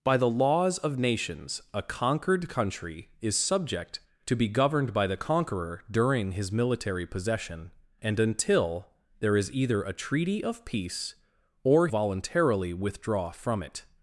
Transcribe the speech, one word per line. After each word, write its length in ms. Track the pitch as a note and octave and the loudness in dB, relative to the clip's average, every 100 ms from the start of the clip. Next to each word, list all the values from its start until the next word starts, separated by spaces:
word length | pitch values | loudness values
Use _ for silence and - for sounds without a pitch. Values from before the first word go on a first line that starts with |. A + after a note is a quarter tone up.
By 140 | - C3 | 2 4
the 120 | B2 | 4
laws 500 | A#2 C3+ D#3+ F#3 F3+ | 4 4 4 2 0
of 180 | D3+ C3 | -4 0
nations 640 | B2+ A2+ - D#2 C#2 - - | 0 0 -4 -8 -10 -12 -8
a 80 | G#2 | -8
conquered 680 | - - A#2+ D3+ - F#3 F3 | -8 -2 0 0 0 0 0
country 600 | - G2+ - E2+ D#2+ - - | -2 -2 -4 -10 -12 -16 -6
is 160 | A2 - | -2 0
subject 640 | - F#3+ D3+ F2 E2+ - _ _ | 2 0 0 -6 -6 -14 _ _
to 100 | - | -2
be 120 | A#2 A2+ | 0 2
governed 460 | A2+ C#3 D3+ C3 | 2 2 2 0
by 120 | G#2 | 0
the 100 | G2 | 0
conqueror 680 | F#2+ - D#3+ E3 F#2+ E2+ F2 - | -2 0 0 0 -4 -6 -10 -2
during 400 | G#2+ B2 C3 F#2+ | 2 2 2 0
his 200 | F#2 F#2+ | -4 -2
military 540 | A2 A#2+ A#2+ G#2 F#2 | 0 0 0 -2 -4
possession 640 | E2+ F#2+ F#2+ A2 - E2 E2 - _ _ | -4 -4 -2 -2 -4 -12 -14 -20 _ _
and 180 | A2 G#2+ | -2 2
until 760 | A2 A2 - G3 E2+ F2 - _ _ _ | 2 2 2 2 2 -2 -10 _ _ _
there 180 | A2 G#2 | 4 4
is 140 | F#2+ | 2
either 320 | C3 C3 G#2+ | 0 2 0
a 100 | G2 | 0
treaty 500 | G2 - - E3+ G#3 | -8 -2 0 0 0
of 220 | A3+ A3+ | -4 -6
peace 480 | - A2 F2 - - - _ _ _ _ | -6 -4 -4 -8 -10 -12 _ _ _ _
or 240 | C3 D3+ E3+ | 4 6 6
voluntarily 840 | G#2+ G#2 F#2+ - E3+ D#3 G2+ F2+ | 2 0 0 -2 2 4 2 -2
withdraw 580 | F2 G2+ - - G#2 E2+ | -2 -4 -4 -2 -2 -2
from 300 | - - G#2+ | -6 -4 -2
it. 240 | D2 - - _ | -4 -12 -18 _